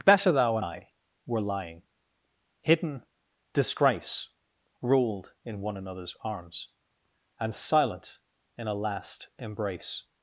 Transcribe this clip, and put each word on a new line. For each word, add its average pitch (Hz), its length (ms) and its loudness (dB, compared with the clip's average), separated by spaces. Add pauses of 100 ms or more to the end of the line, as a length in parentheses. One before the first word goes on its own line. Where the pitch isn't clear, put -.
Better 190 280 8
thou 120 260 4
and 101 80 0
I 87 280 -8 (360)
were 117 140 0
lying, 95 420 -4 (760)
hidden 156 420 0 (520)
disgrace, - 760 0 (520)
Rolled 120 520 2 (120)
in 107 160 -6
one 104 160 -4
another's 92 360 -8 (120)
arms, 87 480 -8 (680)
and 113 140 -4
silent 127 680 0 (380)
in 110 100 -6
a 104 60 -2
last 101 560 -4 (100)
embrace. 104 640 -6 (180)